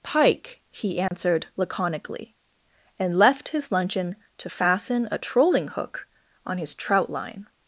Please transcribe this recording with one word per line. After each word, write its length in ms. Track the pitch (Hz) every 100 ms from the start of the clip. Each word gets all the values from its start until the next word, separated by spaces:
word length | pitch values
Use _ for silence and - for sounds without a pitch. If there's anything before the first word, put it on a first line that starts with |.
"Pike," 580 | - 302 247 107 - - _
he 280 | - 202 175
answered 460 | 185 180 180 165 - -
laconically, 800 | 180 - 175 156 - - - _ _ _ _ _ _ _
and 180 | 185 175
left 300 | 220 277 -
his 240 | 302 -
luncheon 420 | 185 185 190 180 190 _ -
to 120 | -
fasten 640 | - 180 185 - 240 233
a 80 | -
trolling 520 | - 240 330 262 147
hook 400 | - - - - _ _ _
on 140 | - 185
his 160 | 156
trout 360 | - - 196 -
line. 360 | 147 90 - 208 _